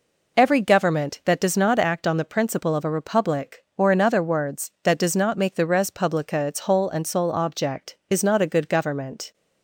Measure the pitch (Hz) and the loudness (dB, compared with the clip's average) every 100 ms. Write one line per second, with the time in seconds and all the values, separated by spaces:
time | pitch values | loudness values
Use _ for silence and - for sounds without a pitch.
0 | _ _ _ - 247 285 208 196 180 156 | _ _ _ 2 4 4 4 4 4 0
1 | 147 - - 175 190 196 196 233 170 170 | -4 -4 -2 0 0 2 2 2 0 -2
2 | 175 160 156 - 226 180 170 156 156 156 | -2 -2 -2 -2 -2 -2 -2 -2 -2 -6
3 | - 226 208 143 - - _ - 196 190 | -2 0 0 -4 -6 -18 _ 0 2 4
4 | 214 226 165 160 143 147 - _ 175 165 | 4 2 0 -2 -2 -8 -12 _ 0 2
5 | 175 190 202 220 190 - 165 180 196 - | 2 0 -2 -2 -2 -2 0 0 -2 -2
6 | 175 156 147 156 147 - - 190 196 156 | -2 -2 -2 -4 -4 -6 0 0 0 -4
7 | 160 180 175 170 165 - 143 131 - - | -4 -2 -2 -2 -4 -4 -6 -6 -14 -20
8 | _ 190 196 214 170 170 156 165 156 143 | _ 0 2 2 2 0 0 -2 -2 -6
9 | 135 - - _ _ _ | -8 -14 -18 _ _ _